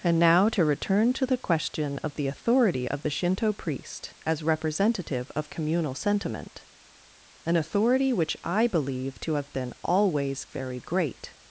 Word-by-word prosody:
And 170 -2 +3
now 170 +5 +6
to 195 -7 +2
return 195 - +2
to 265 0 0
the 255 0 +1
question 155 - -1
of 155 -2 -5
the 145 -2 -2
authority 185 - +2
of 145 0 -4
the - - 0
Shinto 185 +8 +1
priest 155 -9 -7
as 160 -1 0
representative 155 - 0
of 150 0 -3
communal 160 -2 -1
sentiment, 205 +8 -3 0.8
an 170 +1 +2
authority 225 - +2
which 165 -9 +1
I 215 +7 +2
believe 135 - -2
to 160 - -1
have 145 0 -4
been 125 -2 -4
always 150 -8 +1
very 130 -1 -6
great 170 -2 -3
165 Hz, 155 wpm, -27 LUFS, 145-200 Hz, 0.8 s, now